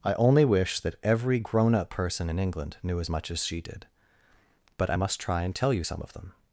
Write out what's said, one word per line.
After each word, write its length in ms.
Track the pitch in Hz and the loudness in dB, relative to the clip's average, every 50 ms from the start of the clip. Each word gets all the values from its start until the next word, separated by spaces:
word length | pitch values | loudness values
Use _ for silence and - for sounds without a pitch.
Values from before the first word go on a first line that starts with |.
| - | 0
I 100 | 98 98 | -2 0
only 300 | - 117 123 139 151 151 | 4 4 6 6 6 6
wish 340 | 127 104 92 92 - - - | 6 6 4 4 0 -4 -4
that 160 | - 90 - _ - | -4 -6 -6 _ 0
every 360 | 107 113 113 123 127 127 120 | 2 2 2 2 0 -2 -2
grown 360 | 107 - - 110 113 113 117 | -2 0 2 4 4 4 4
up 160 | 107 87 - | 2 0 -2
person 380 | - - 92 85 - - 87 82 | -4 -4 -4 -4 -4 -4 -4 -2
in 100 | 80 90 | -2 -2
England 380 | 95 92 87 80 73 76 - - | -2 -2 -2 -4 -8 -8 -10 -8
knew 180 | - 90 90 87 | -6 -4 -4 -4
as 120 | 85 85 | -4 -4
much 220 | 82 78 - - | -4 -6 -4 -6
as 140 | - 87 - | -6 -6 -6
she 160 | - 82 85 | -6 -6 -8
did. 260 | 82 - - 90 - _ _ _ _ _ _ _ _ _ _ _ _ _ _ _ _ _ _ | -8 -10 -16 -16 -18 _ _ _ _ _ _ _ _ _ _ _ _ _ _ _ _ _ _
But 140 | - - - | -2 0 0
I 60 | - | 2
must 260 | 90 95 95 - - | 0 0 0 -2 -6
try 220 | - - 90 85 | -4 -2 -2 0
and 120 | 87 92 92 | 0 -2 -2
tell 180 | - 127 139 | 0 0 2
you 120 | 131 90 | 2 0
some 200 | 82 - 85 80 | -2 -4 -6 -8
of 100 | 78 - - | -8 -12 -12
them. 200 | - - - - _ _ _ | -14 -16 -16 -18 _ _ _